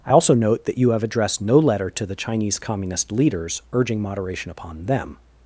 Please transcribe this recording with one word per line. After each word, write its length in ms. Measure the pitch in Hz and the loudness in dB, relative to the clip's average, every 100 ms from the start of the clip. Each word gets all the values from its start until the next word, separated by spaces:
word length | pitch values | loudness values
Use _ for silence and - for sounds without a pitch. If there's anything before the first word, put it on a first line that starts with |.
I 80 | - | 6
also 240 | 139 - | 4 6
note 300 | 127 107 117 | 4 4 2
that 140 | - 127 | -2 2
you 120 | 123 | 2
have 120 | 113 | 2
addressed 380 | 110 117 101 - | 0 0 -2 -2
no 180 | 101 139 | 4 4
letter 320 | 151 101 92 | 4 0 -4
to 160 | - 98 | -6 -8
the 80 | |
Chinese 440 | 95 - 110 104 - | -6 -4 -2 -2 -4
Communist 520 | - 104 95 90 - | -4 -4 -4 -6 -4
leaders 520 | 107 151 92 82 - - | 0 2 0 -6 -10 -4
urging 280 | 123 123 107 | -2 0 -2
moderation 500 | 101 98 92 90 90 | -4 -6 -6 -8 -10
upon 360 | 82 85 80 | -12 -14 -10
them. 320 | 92 131 - 71 _ _ | -4 -4 -4 -14 _ _